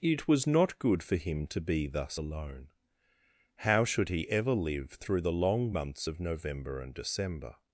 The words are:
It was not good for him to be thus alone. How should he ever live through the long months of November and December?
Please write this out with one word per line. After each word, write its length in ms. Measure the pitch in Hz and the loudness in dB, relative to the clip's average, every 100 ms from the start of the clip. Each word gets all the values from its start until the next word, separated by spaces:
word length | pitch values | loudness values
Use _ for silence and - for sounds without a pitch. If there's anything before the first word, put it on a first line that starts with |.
It 260 | 165 151 - | 2 0 4
was 200 | 147 147 | 4 6
not 320 | 156 180 - | 4 4 2
good 240 | 120 87 | 2 2
for 120 | - | 2
him 300 | 90 90 76 76 | -2 0 -2 -2
to 140 | - | -4
be 240 | 80 80 | 0 0
thus 320 | 73 71 71 | 0 -2 -4
alone. 540 | - 76 76 73 67 67 _ _ _ _ _ _ _ _ _ | -6 -6 -6 -8 -12 -16 _ _ _ _ _ _ _ _ _
How 260 | 107 110 | 2 4
should 240 | 117 - 95 | 4 2 0
he 220 | 87 - | 0 0
ever 240 | 107 120 | 0 2
live 380 | 120 80 71 65 | 0 0 -2 -6
through 300 | - - 95 | -12 -2 0
the 120 | 85 | 2
long 400 | 85 90 113 120 | 2 2 2 0
months 360 | 90 71 69 | -2 -4 -4
of 140 | - 80 | -6 -4
November 640 | 87 80 76 69 67 65 | -4 -4 -4 -6 -6 -8
and 120 | 65 | -8
December? 640 | 64 - - 95 82 64 - _ | -10 -6 -4 -4 -4 -10 -14 _